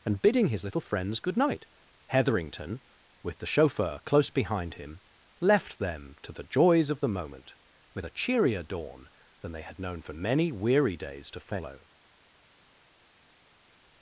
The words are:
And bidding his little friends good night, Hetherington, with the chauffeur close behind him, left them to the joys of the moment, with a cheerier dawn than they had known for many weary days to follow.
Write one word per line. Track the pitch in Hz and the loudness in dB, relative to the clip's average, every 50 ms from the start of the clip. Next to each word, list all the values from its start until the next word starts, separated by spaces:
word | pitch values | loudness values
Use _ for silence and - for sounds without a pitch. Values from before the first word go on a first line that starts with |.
| _ | _
And | - 104 101 | 0 0 4
bidding | - 208 233 254 226 | 4 4 6 6 4
his | 147 110 92 - | 4 2 -2 -4
little | 101 - 165 | -2 -4 -4
friends | - - 110 92 92 98 113 - | -2 0 -2 -2 0 -2 -4 -2
good | - 180 170 | -4 -2 0
night, | 214 277 294 139 - - _ _ _ _ _ _ _ _ | 2 2 2 0 -4 -10 _ _ _ _ _ _ _ _
Hetherington, | - - 131 131 - 113 92 82 76 - - 76 80 110 131 _ _ _ _ _ _ _ _ - | 0 2 2 4 4 2 0 -2 -4 -8 -10 -8 -8 -8 -8 _ _ _ _ _ _ _ _ -8
with | - - | -8 -6
the | _ - | _ -6
chauffeur | - - 143 160 143 - - 98 82 73 69 _ | 0 4 4 4 4 4 0 -2 -2 -2 -8 _
close | - 135 147 147 - | 4 4 4 4 4
behind | - 147 107 - 110 95 87 85 - | -2 -2 -2 0 -2 -4 -4 -6 -8
him, | - 73 76 80 92 _ _ - _ _ _ _ _ | -10 -12 -14 -14 -16 _ _ -20 _ _ _ _ _
left | 170 190 208 196 - - - - | 4 4 4 4 2 -4 -8 -6
them | 101 90 82 73 71 69 67 - - | -4 -4 -4 -8 -12 -16 -18 -16 -16
to | - | -14
the | 78 - 80 | -12 -12 -12
joys | - - 127 165 180 170 165 156 135 | -2 4 4 6 6 6 4 4 0
of | 147 - | -2 -2
the | - | -2
moment, | 110 98 92 82 73 65 65 58 - - _ _ _ _ _ _ _ _ | -2 0 -2 -4 -6 -10 -16 -18 -20 -20 _ _ _ _ _ _ _ _
with | - 82 | -10 -10
a | 82 | -8
cheerier | _ - - - 254 240 190 131 107 90 80 | _ -4 -2 0 2 4 4 4 2 0 -4
dawn | - 98 85 78 64 65 67 65 - _ _ - _ _ _ | -4 -6 -6 -6 -8 -12 -16 -20 -20 _ _ -20 _ _ _
than | - 87 | -10 -8
they | 82 80 | -8 -8
had | 78 - 82 92 | -10 -12 -10 -6
known | 95 92 87 82 | -6 -6 -6 -6
for | 80 - 76 | -8 -10 -8
many | 80 92 107 131 151 170 170 | -4 -2 0 2 2 2 0
weary | 131 95 101 117 131 147 143 110 87 | -2 -2 2 4 4 4 4 2 -2
days | 78 80 71 69 71 71 - | -4 -8 -10 -10 -10 -12 -12
to | - - | -12 -12
follow. | - - 107 95 80 67 71 - - _ _ _ _ _ _ _ _ _ _ _ _ _ _ _ _ _ _ _ _ _ _ _ _ _ _ _ _ _ _ _ _ _ _ _ _ _ _ _ _ _ _ _ | -8 -6 -6 -6 -6 -6 -12 -14 -20 _ _ _ _ _ _ _ _ _ _ _ _ _ _ _ _ _ _ _ _ _ _ _ _ _ _ _ _ _ _ _ _ _ _ _ _ _ _ _ _ _ _ _